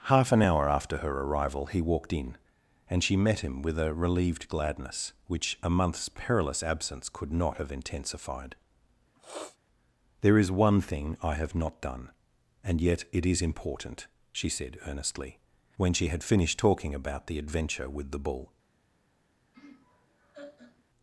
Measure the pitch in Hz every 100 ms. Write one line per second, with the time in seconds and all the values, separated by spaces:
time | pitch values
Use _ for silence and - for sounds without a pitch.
0 | - 135 127 117 98 78 71 71 - 76
1 | 76 69 69 73 69 69 71 90 80 80
2 | - 82 65 - _ _ _ _ _ 90
3 | - 95 104 101 73 65 78 80 78 80
4 | 87 90 90 82 - 80 76 73 65 -
5 | - _ - 82 - - 87 90 90 82
6 | - - - 117 76 67 80 80 - 67
7 | - - 73 82 82 69 71 69 - 76
8 | 67 - - 65 65 - _ _ _ _
9 | _ _ - 302 - _ _ _ _ _
10 | _ _ 101 107 92 95 107 101 90 73
11 | 73 - 80 73 78 85 80 - 73 64
12 | 64 _ _ _ _ _ 95 82 85 85
13 | - 87 90 87 85 - - 67 62 58
14 | - _ _ - 82 - 65 - - 69
15 | - - 67 - _ _ _ - 92 85
16 | 85 82 - 107 82 - 110 90 78 71
17 | 67 71 - 78 73 80 78 - 65 73
18 | 69 71 71 65 - _ _ _ _ _
19 | _ _ _ _ _ - 285 - _ _
20 | _ _ _ 294 285 _ 240 _ _ _